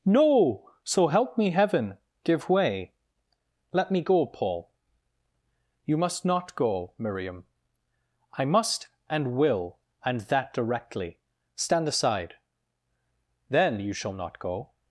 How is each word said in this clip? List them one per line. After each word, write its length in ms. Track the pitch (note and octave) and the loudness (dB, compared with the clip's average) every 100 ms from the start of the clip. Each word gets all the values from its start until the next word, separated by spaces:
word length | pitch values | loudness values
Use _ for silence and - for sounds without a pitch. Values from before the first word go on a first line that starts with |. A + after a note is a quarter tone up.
"No! 680 | F#3+ A3+ D#4 C4+ D#3 G#2+ _ _ | 4 4 6 6 4 0 _ _
so 240 | - - E3 | -4 2 4
help 300 | F#3 C4 - | 4 2 0
me 140 | G3+ | 0
Heaven! 460 | E3+ G3+ D#3+ G#2 G2 _ _ | 2 2 2 -2 -10 _ _
Give 260 | - D#3+ - | 0 0 2
way 440 | F#3 D#3+ G2 F2+ _ _ _ _ _ _ _ _ | 2 2 -2 -8 _ _ _ _ _ _ _ _
let 160 | F3+ F#3 | -2 0
me 120 | F#3 | -2
go, 240 | D#3+ F#3 | 2 2
Paul." 440 | C3+ - G2+ F2 - _ _ _ _ _ _ _ _ _ _ _ | 2 -2 -4 -4 -10 _ _ _ _ _ _ _ _ _ _ _
"You 100 | - | -4
must 300 | D3+ F3 - | -2 -2 -4
not 300 | F#3 F3+ F3+ | -2 -2 -4
go, 360 | - A#2+ F#2+ F2+ - | -4 -2 -2 -6 -8
Miriam." 480 | A2 F#2+ F#2 F#2 - _ _ _ _ _ _ _ _ | -8 -6 -8 -10 -20 _ _ _ _ _ _ _ _
"I 100 | - | -4
must 460 | C3+ G3 A3 - - _ _ | 0 2 0 -6 -10 _ _
and 280 | D#3 C3 B2 | -4 -2 2
will 400 | D3+ G#2 F2 _ _ _ | 2 2 -4 _ _ _
and 180 | B2+ B2 | -4 -4
that 320 | G#2 C#3 B2+ | 0 -2 0
directly. 680 | - A2+ A#2+ - G#2 E2+ - _ _ _ | -4 -2 -4 -6 -8 -8 -10 _ _ _
Stand 320 | - - E3+ D#3 | -10 -2 0 0
aside." 480 | - C3 - E2+ - _ _ _ _ _ _ _ _ _ _ _ | 0 0 -2 -6 -14 _ _ _ _ _ _ _ _ _ _ _
"Then 300 | C#3 F3+ G#2+ | 0 2 0
you 140 | G2+ | -6
shall 180 | G2 A2 | -6 -8
not 280 | G2 F2 - | -6 -10 -8
go." 320 | F#2 F2+ - _ _ | -6 -6 -10 _ _